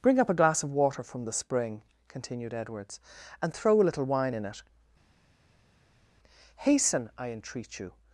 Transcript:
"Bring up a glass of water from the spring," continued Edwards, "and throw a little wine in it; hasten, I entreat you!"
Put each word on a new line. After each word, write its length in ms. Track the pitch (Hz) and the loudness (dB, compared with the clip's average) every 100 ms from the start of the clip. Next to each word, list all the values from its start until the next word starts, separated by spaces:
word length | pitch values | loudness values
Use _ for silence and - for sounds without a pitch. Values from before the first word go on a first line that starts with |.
"Bring 160 | 254 262 | 4 4
up 140 | 233 | 2
a 40 | |
glass 300 | 170 160 156 | 4 4 4
of 80 | 147 | -2
water 320 | 139 143 135 | 2 2 0
from 220 | 123 127 | -10 -8
the 80 | 113 | -6
spring," 500 | - - 127 117 104 _ _ _ | -8 -2 -2 -2 -8 _ _ _
continued 460 | 131 - 123 117 | -14 -10 -8 -6
Edwards, 480 | 117 113 110 98 - _ - - - | -8 -8 -10 -12 -18 _ -20 -20 -8
"and 120 | 165 | -6
throw 280 | - 220 214 | 0 4 6
a 60 | 185 | 4
little 180 | 147 | 2
wine 300 | 131 135 131 | -2 0 0
in 120 | 113 | -4
it; 180 | 101 104 _ _ _ _ _ _ _ _ _ _ _ _ _ _ _ _ _ _ - _ | -8 -10 _ _ _ _ _ _ _ _ _ _ _ _ _ _ _ _ _ _ -20 _
hasten, 540 | - 285 - 151 113 - | 2 2 2 -2 -4 -10
I 100 | 123 | -10
entreat 500 | 113 - 127 107 - | -10 -10 -10 -10 -12
you!" 140 | 92 _ _ | -12 _ _